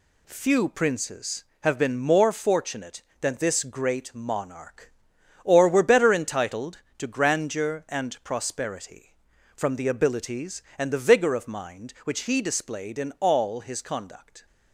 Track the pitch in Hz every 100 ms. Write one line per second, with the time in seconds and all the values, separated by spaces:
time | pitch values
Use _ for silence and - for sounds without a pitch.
0 | _ _ _ - 262 277 185 - 156 123
1 | - 87 - - _ _ 160 131 139 123
2 | 139 175 220 - 214 185 - 113 87 -
3 | _ _ 139 123 165 - 131 131 131 127
4 | 131 120 117 107 92 85 80 - - _
5 | _ _ _ _ - 175 180 185 180 247
6 | 233 190 156 139 117 110 143 - _ -
7 | 131 110 143 156 151 147 151 156 - 143
8 | 127 - - 120 - - 117 95 - -
9 | _ _ _ _ _ - 147 131 131 123
10 | 147 120 - 120 170 - _ - 139 135
11 | 127 233 175 123 - 104 87 90 120 -
12 | - 143 - 262 180 - - 107 101 117
13 | 139 - 190 143 104 117 120 123 - 135
14 | 95 - _ - _ _ _